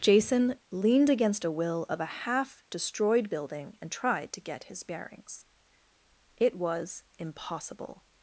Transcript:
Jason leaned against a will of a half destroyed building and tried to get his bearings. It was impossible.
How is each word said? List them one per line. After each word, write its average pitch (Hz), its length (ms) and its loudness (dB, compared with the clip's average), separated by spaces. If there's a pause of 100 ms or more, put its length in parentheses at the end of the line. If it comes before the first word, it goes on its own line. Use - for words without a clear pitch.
Jason 247 540 6 (160)
leaned 240 400 4
against 220 340 2
a 170 60 0
will 165 380 -2
of 165 100 -4
a 165 60 -4
half - 640 -4
destroyed 214 640 0
building 147 500 -8
and 165 100 -10
tried 202 400 -2
to 180 100 -12
get - 240 -10
his - 200 -16
bearings. - 640 -14 (880)
It 240 200 2
was 170 480 -4 (160)
impossible. - 840 -10 (180)